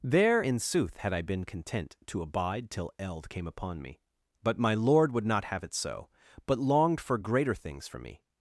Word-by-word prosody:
"There 205 - +6
in 130 - +1
sooth - - 0
had 100 -2 -3
I 85 -1 -1
been 95 +2 -4
content 85 -3 -7
to - - -5
abide 90 +9 -3
till 85 -4 -6
eld 90 -5 -8
came 90 -3 -8
upon 85 -1 -8
me, 65 -1 -14 0.5
but 115 - +2
my 115 -2 +3
lord 140 +8 +6
would 115 -2 -1
not 110 -2 +2
have - - -5
it - - -12
so, - - -4 0.4
but 135 - +3
longed 150 +4 +4
for 125 -3 -1
greater 120 +3 +1
things 75 -6 -11
for - - -12
me. - - -15
110 Hz, 205 wpm, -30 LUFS, 90-135 Hz, 0.5 s, There